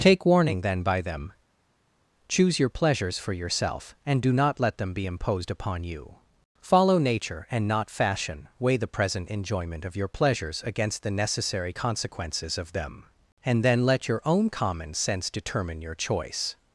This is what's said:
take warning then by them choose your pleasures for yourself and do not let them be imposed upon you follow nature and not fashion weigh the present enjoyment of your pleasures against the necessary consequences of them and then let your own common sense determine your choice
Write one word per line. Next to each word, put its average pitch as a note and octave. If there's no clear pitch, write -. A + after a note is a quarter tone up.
take F#3+
warning E3+
then F#2
by F#2
them E2+
choose F#3
your C3
pleasures A#2
for -
yourself F2
and C3+
do B2+
not C#3
let A#2
them F#2+
be F#2+
imposed F2+
upon F2+
you E2
follow F#3+
nature A#2
and G#2+
not G#2+
fashion G2
weigh B2+
the G#2+
present F#2+
enjoyment F#2
of F#2
your G2
pleasures A#2+
against G#2+
the G#2+
necessary G2
consequences -
of F2
them -
and A#2+
then B2
let C3
your A2+
own G3
common E2
sense F#2+
determine E2+
your D#2+
choice -